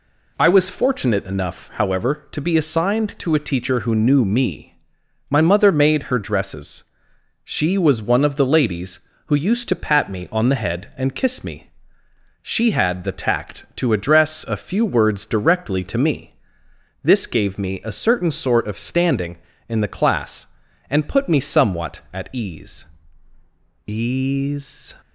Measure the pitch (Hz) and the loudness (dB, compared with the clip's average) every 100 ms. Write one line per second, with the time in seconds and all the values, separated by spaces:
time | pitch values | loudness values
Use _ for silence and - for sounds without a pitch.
0 | _ _ _ - 156 190 - - 254 262 | _ _ _ 0 4 4 2 0 0 0
1 | 131 101 95 95 90 - - - 98 95 | 0 0 -2 -4 -4 -6 -16 -4 0 0
2 | 117 147 - - 156 160 147 165 180 220 | 0 -4 -6 -6 0 0 0 -2 0 -2
3 | 214 - - 156 - 131 - 123 107 110 | -4 -4 -2 -2 0 -4 0 -2 0 2
4 | 113 139 101 113 120 73 - _ _ _ | 4 4 4 2 0 -4 -16 _ _ _
5 | _ _ _ 147 160 202 202 156 151 151 | _ _ _ 2 4 6 4 4 2 2
6 | 135 127 101 101 - 78 71 - _ _ | 0 -2 0 -2 -2 -6 -10 -12 _ _
7 | _ _ _ _ - - 156 196 165 117 | _ _ _ _ -10 -2 0 4 4 2
8 | 107 123 143 139 131 160 113 87 92 - | 2 2 2 2 2 4 2 -2 -8 -10
9 | _ _ _ 147 170 240 - 175 - 147 | _ _ _ 0 2 -2 -2 -4 0 0
10 | 113 95 90 110 120 135 104 87 - - | 0 -6 -4 0 2 2 -2 -4 -8 -4
11 | 131 - 262 - 87 73 - - - - | -4 0 -2 -2 -6 -10 -16 -20 -20 -20
12 | _ _ _ _ - - 233 143 92 90 | _ _ _ _ -6 0 2 2 0 0
13 | 95 - - 80 - - - - 127 107 | -6 -4 -2 -2 -6 -14 -14 -4 0 0
14 | 131 156 151 - - 104 - 190 220 120 | 4 2 2 -2 -4 -6 -4 -2 2 4
15 | 107 104 - 107 123 180 - 95 90 113 | 2 0 -2 0 2 0 -2 -4 -2 0
16 | 151 - - _ _ _ - - _ _ | 0 -2 -10 _ _ _ -20 -20 _ _
17 | - 208 - 120 101 92 95 95 110 - | 2 2 2 0 -2 -2 -4 -4 -4 -2
18 | - 247 175 - 131 120 107 98 - 175 | 0 2 0 -2 0 0 0 -6 -2 0
19 | 175 113 85 87 _ _ - 113 104 - | 2 0 -4 -10 _ _ -4 -2 -2 0
20 | 147 82 - - - _ _ _ _ 151 | 2 2 -4 -12 -14 _ _ _ _ -2
21 | 151 269 - 151 - 156 120 87 80 - | 0 -2 2 0 4 4 4 0 -6 -8
22 | - 95 - 127 104 80 - - - - | -12 -10 -8 -6 -8 -8 -12 -14 -14 -20
23 | - - - - _ _ _ _ - 107 | -20 -20 -20 -20 _ _ _ _ -8 -4
24 | 117 131 131 139 139 143 139 - - - | -2 -2 -2 -2 -2 -4 -6 -10 -12 -16
25 | _ | _